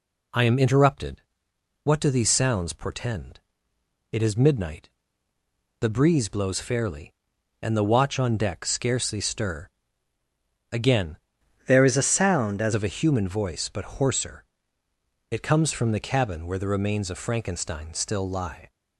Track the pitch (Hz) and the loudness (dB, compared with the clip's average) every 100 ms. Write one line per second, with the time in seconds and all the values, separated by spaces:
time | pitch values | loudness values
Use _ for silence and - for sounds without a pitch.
0 | _ _ _ 120 120 127 127 139 139 - | _ _ _ 0 2 4 4 6 4 2
1 | 69 - _ _ _ _ _ _ 139 156 | -10 -10 _ _ _ _ _ _ -2 2
2 | 151 131 107 - 131 107 85 - 98 - | 2 2 2 2 2 0 -4 -6 -10 -6
3 | 120 104 64 - _ _ _ _ _ _ | -8 -8 -10 -18 _ _ _ _ _ _
4 | _ 113 110 104 139 131 82 78 _ _ | _ 0 0 4 4 4 -4 -8 _ _
5 | _ _ _ _ _ _ _ _ 113 110 | _ _ _ _ _ _ _ _ -4 4
6 | 156 160 107 101 95 92 - 120 110 73 | 4 4 0 -2 -2 -4 -4 -2 -2 -6
7 | 85 _ _ _ _ _ 113 110 104 120 | -16 _ _ _ _ _ -2 2 4 4
8 | 135 - 127 107 104 - - - 123 123 | 2 0 0 0 -2 -2 -6 -4 -2 -2
9 | - 104 - - 104 78 - _ _ _ | -2 -4 -6 -4 -6 -6 -14 _ _ _
10 | _ _ _ _ _ _ _ 120 120 120 | _ _ _ _ _ _ _ 0 2 2
11 | 82 76 _ _ _ _ - 131 135 123 | 0 -8 _ _ _ _ 4 6 6 4
12 | - - 196 170 107 101 110 104 98 - | 0 2 4 2 0 0 0 0 -2 0
13 | 160 131 95 104 98 - - 104 - - | 2 2 0 -2 -4 -6 -8 -8 -10 -2
14 | 135 - - 69 _ _ _ _ _ _ | 0 0 -6 -12 _ _ _ _ _ _
15 | _ _ _ 113 - 156 156 - 117 104 | _ _ _ -8 2 2 2 0 -2 -2
16 | - 135 113 82 85 92 98 101 101 104 | -2 -2 -2 -4 -6 -4 -2 0 0 -2
17 | 95 87 - 117 104 85 - 80 80 - | -4 -6 -4 -4 -4 -8 -6 -8 -10 -8
18 | - 104 95 92 87 - - _ _ | -4 -4 -2 -4 -6 -10 -20 _ _